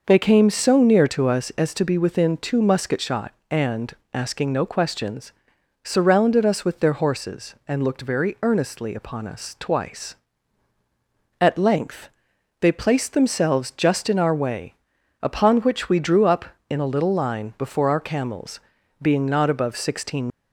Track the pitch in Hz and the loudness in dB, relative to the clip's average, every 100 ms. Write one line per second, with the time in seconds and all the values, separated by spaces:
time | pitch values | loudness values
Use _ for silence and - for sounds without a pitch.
0 | - 190 - 214 214 - - 269 240 214 | 4 4 6 6 6 2 2 4 6 6
1 | 143 - 131 123 - - 160 - 180 180 | 4 2 0 0 -4 -4 -4 -2 0 0
2 | 170 180 165 160 - 240 208 190 - 139 | 0 2 0 0 -2 0 2 2 0 -6
3 | - 123 107 _ _ 156 135 113 120 - | -4 -6 -6 _ _ -2 -2 -2 -8 -12
4 | _ 131 127 - 139 135 160 - 165 - | _ -6 -6 -4 -2 -2 -2 -2 -2 -4
5 | 104 123 - _ _ _ _ _ - 196 | -8 -8 -14 _ _ _ _ _ -4 0
6 | 180 190 226 233 214 202 180 - 156 147 | 4 4 4 2 2 0 -4 0 -2 0
7 | 151 131 - - - - - 143 131 127 | -2 -2 -8 -14 -18 -18 -8 -2 -2 -4
8 | 127 127 185 - 226 208 135 - 113 101 | -4 -2 -2 -2 0 0 -2 -8 -10 -10
9 | - 117 107 104 - - - 151 78 - | -10 -10 -10 -12 -14 -12 -4 -4 -4 -12
10 | - - _ _ _ _ _ _ _ _ | -16 -18 _ _ _ _ _ _ _ _
11 | _ _ _ _ 175 - 202 196 - - | _ _ _ _ 0 2 0 0 -4 -14
12 | - _ _ _ _ _ 175 165 - 254 | -20 _ _ _ _ _ 0 2 0 0
13 | - 294 262 - 160 135 131 - 165 190 | 0 0 0 2 0 0 -4 0 0 0
14 | - 196 165 156 135 110 87 _ _ _ | -2 0 0 0 -2 -4 -10 _ _ _
15 | _ _ 143 - 208 233 247 - - 180 | _ _ -8 2 4 4 2 -2 0 0
16 | 156 180 202 175 - _ _ 147 139 139 | 2 2 4 2 -4 _ _ -4 -2 0
17 | 175 190 131 113 107 - - - 139 151 | 0 0 -2 -4 -8 -8 -6 0 0 0
18 | - 151 123 101 - - _ _ _ _ | -2 -6 -6 -8 -14 -18 _ _ _ _
19 | 151 143 135 143 151 135 120 - - - | 0 2 2 2 0 0 -4 -4 -6 -6
20 | - 143 123 _ _ | -8 -6 -6 _ _